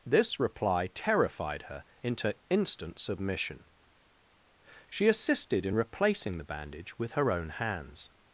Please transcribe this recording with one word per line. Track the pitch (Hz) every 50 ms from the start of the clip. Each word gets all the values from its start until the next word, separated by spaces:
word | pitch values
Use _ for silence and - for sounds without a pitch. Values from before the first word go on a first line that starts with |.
| _
This | 123 127 190 233 - - -
reply | 127 110 - - 110 101 90 90 90 92 _
terrified | - - 214 220 190 120 87 - - 82 76 73 73
her | - - 73 71 - _ - -
into | - 120 120 - - 107 101 - _ _
instant | 175 208 202 - - - 85 80 - -
submission. | - - 98 87 95 98 95 90 - - 143 - - _ _ _ _ _ _ _ _ _ _ _ _ _ _ _ _ _ _ _ _ - - - - _
She | - - 202 220
assisted | 214 - - - 294 - - - - 95 87
in | 98 101
replacing | 110 113 - - - 185 208 202 - - 104 90 82
the | 73
bandage | - 78 73 76 73 73 76 95 - - -
with | 117 117
her | - 147 143 123
own | 92 87 82 80
hands. | - - 120 113 101 85 69 67 69 - - - _ _ _ _